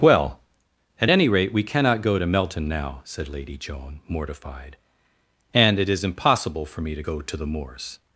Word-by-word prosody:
"Well, -, -, +6 dB, 0.6 s
at -, -, +5 dB
any 180 Hz, -2 st, +7 dB
rate 95 Hz, -2 st, +2 dB
we 105 Hz, -1 st, +1 dB
cannot 120 Hz, 0 st, +2 dB
go 105 Hz, -3 st, +1 dB
to 90 Hz, -, -2 dB
Melton 85 Hz, -4 st, -1 dB
now," 70 Hz, -4 st, -6 dB
said 75 Hz, -, -9 dB
Lady 70 Hz, -1 st, -11 dB
Joan 70 Hz, +1 st, -12 dB
mortified; 80 Hz, -3 st, -10 dB, 0.8 s
"and 110 Hz, -4 st, +7 dB
it 100 Hz, 0 st, 0 dB
is 100 Hz, 0 st, 0 dB
impossible 85 Hz, -3 st, +1 dB
for 75 Hz, -, -13 dB
me 80 Hz, -1 st, -6 dB
to 75 Hz, -, -9 dB
go 75 Hz, -1 st, -7 dB
to -, -, -7 dB
the 80 Hz, -, -7 dB
Moors." 70 Hz, -5 st, -9 dB
80 Hz, 185 wpm, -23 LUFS, 75-100 Hz, 0.8 s, any